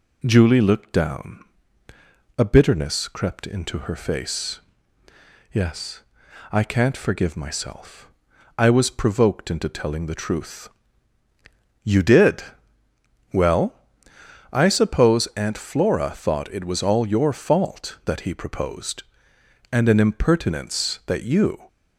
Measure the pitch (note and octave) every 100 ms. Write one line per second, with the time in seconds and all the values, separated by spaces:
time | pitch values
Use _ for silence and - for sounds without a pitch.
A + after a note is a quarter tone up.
0 | _ _ B2+ A#2 A#2 B2+ G2 G#2+ _ F#2
1 | D#2 C2+ - - - _ _ _ - -
2 | _ _ _ - A2 C3+ C#3+ F2+ D2 -
3 | - - F#2+ - - G2 E2 E2 - E2+
4 | - D2 B1 - - - _ _ _ _
5 | _ _ _ _ _ A2+ E2+ - - -
6 | _ _ _ - - G#2+ G#2+ A#2 B2 -
7 | - F#2+ F2 E2 C#2+ - - - - -
8 | - _ _ _ _ - A#2 B2 B2+ -
9 | A2+ G2+ A2+ - - E2 D#2 - D#2 D#2
10 | D#2+ D#2+ - E2+ - - - _ _ _
11 | _ _ _ _ - _ _ _ A2 G2
12 | F2+ C3+ G3+ - - _ _ _ _ _
13 | _ _ _ F#2+ F2 E2+ F#3+ _ _ _
14 | _ - - - _ B2 F3+ - A3 -
15 | A#2+ A#2 - - G#2 G#2+ - C3 G#3 A#2
16 | D2 - - D2+ D2 F#2+ F2+ F2+ F#2+ A2
17 | A2 G#2+ D3+ B2+ - D#3+ F#3+ - - -
18 | - D#2+ F#2+ E2+ - - C2 - - -
19 | - _ _ _ _ _ _ A#2+ A#2 G#2+
20 | G#2+ - - E3 - D2+ B1 - - -
21 | - F2 G#2+ E3+ G#3 - - _ _